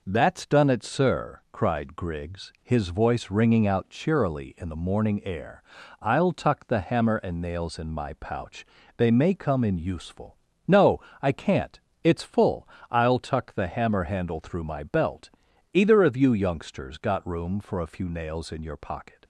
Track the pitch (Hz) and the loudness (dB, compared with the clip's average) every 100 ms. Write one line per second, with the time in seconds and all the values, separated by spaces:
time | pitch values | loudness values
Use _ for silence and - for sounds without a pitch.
0 | - 107 160 - - 147 147 120 - - | -2 2 2 0 2 4 4 2 -2 0
1 | 131 78 58 - _ - 104 78 71 76 | 2 2 -4 -16 _ -2 -2 -2 -6 -8
2 | 87 78 73 95 - _ - 123 92 87 | -8 -6 -10 -14 -18 _ 0 0 0 0
3 | 117 120 - 98 117 113 104 95 - - | 2 2 0 2 4 4 4 0 -4 -8
4 | - 151 98 76 69 - 82 78 87 101 | -2 0 0 -4 -10 -10 -10 -6 -2 0
5 | 110 101 98 82 62 - _ - - - | 0 -2 -4 -8 -10 -18 _ -20 -20 -8
6 | 107 131 180 - 160 135 - 113 - 123 | 0 2 0 0 -2 -2 -2 -4 0 0
7 | 113 110 95 85 85 85 85 - 80 80 | 0 0 -4 -6 -6 -6 -6 -8 -8 -8
8 | 71 76 - 67 62 - - _ _ - | -8 -12 -10 -10 -10 -18 -20 _ _ 0
9 | 117 117 165 190 147 131 110 92 87 87 | 4 4 4 0 -2 0 0 0 -4 -8
10 | - - 110 _ _ _ - 196 156 85 | -10 -18 -20 _ _ _ 2 6 6 2
11 | - - 139 - - 160 73 - _ _ | -8 -4 -4 -2 0 0 -2 -12 _ _
12 | 165 165 - - 190 - - - - 120 | 2 2 -2 2 2 0 -12 -20 -4 2
13 | 120 127 - 131 - - 92 - 117 104 | 2 2 0 -4 -2 -4 -4 -2 0 0
14 | 85 101 87 80 - 90 78 73 73 160 | -2 -4 -4 -8 -8 -8 -6 -8 -4 -2
15 | 117 62 - _ _ _ _ 175 208 214 | -2 -4 -20 _ _ _ _ 2 6 6
16 | 170 117 135 110 92 82 - - 65 76 | 6 4 4 4 0 -2 -10 -12 -12 -6
17 | 113 95 90 85 85 101 - 95 82 - | -4 -4 -4 -6 -4 -6 -4 -6 -6 -6
18 | 92 82 80 80 80 80 78 73 - - | -6 -6 -6 -8 -8 -10 -10 -12 -10 -12
19 | - _ | -12 _